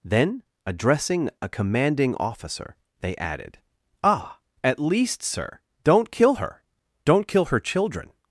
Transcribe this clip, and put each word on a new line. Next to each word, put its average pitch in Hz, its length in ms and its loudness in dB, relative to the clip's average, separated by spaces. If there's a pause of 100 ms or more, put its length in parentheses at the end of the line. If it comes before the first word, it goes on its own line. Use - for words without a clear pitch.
Then, 147 400 -2 (220)
addressing 131 640 -2 (120)
a 98 80 -8
commanding 127 640 0
officer, - 600 -8 (260)
they 92 160 -4
added, 76 420 -10 (440)
"Ah, - 360 0 (240)
at 131 160 0
least, 196 440 0
sir, - 360 -8 (240)
don't 208 280 4
kill 254 240 4
her, - 280 -8 (420)
don't 190 220 4
kill 185 180 2
her 123 140 0
children!" 180 520 -4 (200)